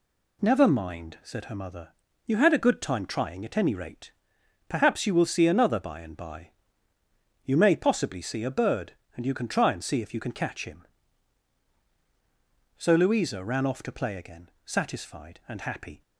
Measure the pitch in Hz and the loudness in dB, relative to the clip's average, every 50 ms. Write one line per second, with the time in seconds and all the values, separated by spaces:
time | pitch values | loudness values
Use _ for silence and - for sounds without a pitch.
0 | _ _ _ _ _ _ _ _ 202 208 262 247 285 214 143 110 95 90 87 82 | _ _ _ _ _ _ _ _ 2 4 6 6 6 6 6 2 0 -4 -6 -8
1 | 82 80 - - _ - - 113 98 - 107 101 98 92 87 87 82 - _ _ | -10 -12 -14 -16 _ -10 -8 -8 -8 -6 -8 -8 -8 -8 -10 -12 -14 -16 _ _
2 | _ _ _ _ _ - 220 202 277 330 320 226 - 240 - - - - 131 107 | _ _ _ _ _ -2 2 4 6 6 4 6 4 2 2 2 -2 -4 -2 -2
3 | 92 - - 156 117 82 85 92 101 113 - 220 202 151 104 90 87 78 - _ | -2 -4 -4 -4 -4 -4 -6 -8 -10 -4 -2 0 2 2 0 -2 -6 -10 -12 _
4 | - - _ _ _ _ _ _ _ _ _ _ _ _ - 160 - 302 - - | -20 -20 _ _ _ _ _ _ _ _ _ _ _ _ 0 2 2 2 2 2
5 | - 208 180 170 170 - - - 165 165 175 226 254 180 120 95 - 85 78 80 | -2 2 4 4 4 4 4 4 4 4 6 4 4 2 2 -2 -4 -8 -12 -10
6 | 82 80 80 82 90 80 76 80 87 _ _ _ _ _ _ _ _ _ _ _ | -12 -14 -12 -12 -10 -10 -10 -12 -14 _ _ _ _ _ _ _ _ _ _ _
7 | _ _ _ _ _ _ _ _ _ - 131 151 202 208 165 - - 285 - - | _ _ _ _ _ _ _ _ _ 0 4 4 6 6 4 4 2 0 2 2
8 | - - 98 92 - - - 113 110 131 139 - 240 202 135 98 85 - _ _ | -2 -4 -4 -10 -10 -6 -6 -4 -4 -2 0 2 2 2 0 -2 -4 -10 _ _
9 | _ _ _ - 120 131 131 - 120 113 - 226 240 165 107 87 - - 147 123 | _ _ _ -6 -4 -4 -2 -4 -6 -2 2 2 4 4 2 -2 -4 -2 -2 -2
10 | 107 - - 113 - 123 - - 175 131 - - - - 76 85 - _ _ _ | -2 -4 -8 -6 -6 -6 -4 -4 -6 -6 -6 -10 -12 -12 -12 -16 -20 _ _ _
11 | _ _ _ _ _ _ _ _ _ _ _ _ _ _ _ _ _ _ _ _ | _ _ _ _ _ _ _ _ _ _ _ _ _ _ _ _ _ _ _ _
12 | _ _ _ _ _ _ _ _ _ _ _ _ _ _ _ _ - 175 165 165 | _ _ _ _ _ _ _ _ _ _ _ _ _ _ _ _ 2 4 6 6
13 | 180 196 226 226 175 131 120 95 92 104 123 135 131 135 131 - - 127 - - | 6 4 4 2 0 -2 -4 -8 -6 -4 -2 0 0 -2 -4 -4 -10 -12 -6 -6
14 | 139 113 101 92 - - 85 85 87 _ _ _ _ - - 202 160 - - - | -6 -6 -6 -8 -12 -14 -18 -18 -18 _ _ _ _ -4 -2 -2 -2 -2 -8 -10
15 | - - - 78 76 76 - - _ - 117 101 - 139 113 - - - 78 - | -10 -14 -14 -16 -16 -16 -20 -20 _ -12 -12 -8 -8 -8 -8 -8 -12 -16 -16 -18
16 | _ _ _ | _ _ _